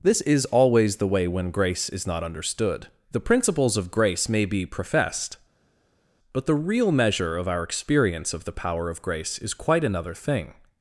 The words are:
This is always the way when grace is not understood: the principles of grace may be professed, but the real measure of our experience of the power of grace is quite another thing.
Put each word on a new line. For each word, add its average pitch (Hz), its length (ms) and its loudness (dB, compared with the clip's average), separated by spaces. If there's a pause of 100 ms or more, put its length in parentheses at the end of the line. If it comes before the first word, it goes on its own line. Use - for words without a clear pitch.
This - 180 4
is 143 240 2
always 117 520 4
the 101 100 0
way 95 200 2
when 90 240 -2
grace 90 360 0
is - 200 -6
not 82 160 -4
understood: 82 640 -4 (240)
the 120 80 -2
principles 156 580 2
of 90 140 -4
grace 104 360 0
may 107 180 2
be 95 200 -2
professed, - 720 -4 (960)
but 131 140 -4
the 160 80 2
real 202 360 0
measure 101 460 2
of 90 100 -4
our 87 160 -2
experience 90 720 0
of 80 120 -8
the 85 80 -6
power 85 360 -2
of 82 140 -8
grace 80 360 -4
is 85 140 -6
quite 160 320 2
another 87 300 -2
thing. 110 400 -4 (260)